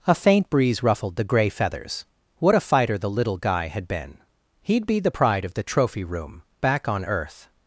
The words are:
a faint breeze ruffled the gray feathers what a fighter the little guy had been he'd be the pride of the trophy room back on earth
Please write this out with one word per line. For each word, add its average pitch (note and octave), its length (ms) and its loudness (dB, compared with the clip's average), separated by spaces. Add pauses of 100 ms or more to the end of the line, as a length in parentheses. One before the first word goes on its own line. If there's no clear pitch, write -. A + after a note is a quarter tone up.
a F3 80 6
faint G3+ 340 2
breeze B2+ 320 2
ruffled G#2+ 340 0
the A#2 80 -2
gray G#2+ 260 2
feathers - 560 -6 (320)
what F#3+ 180 4
a G3 80 4
fighter A#2 360 2
the G2 120 -4
little G#2+ 260 -2
guy F2 320 -2
had F#2 180 -8
been C#2+ 320 -8 (440)
he'd A3 240 0
be G#3+ 120 0
the F#3 140 0
pride G#2 340 2
of F2+ 100 -8
the G#2+ 100 -6
trophy A#2 400 0
room E2 400 -8 (180)
back C#3 260 -2
on G2 160 -2
earth F2 460 -6 (160)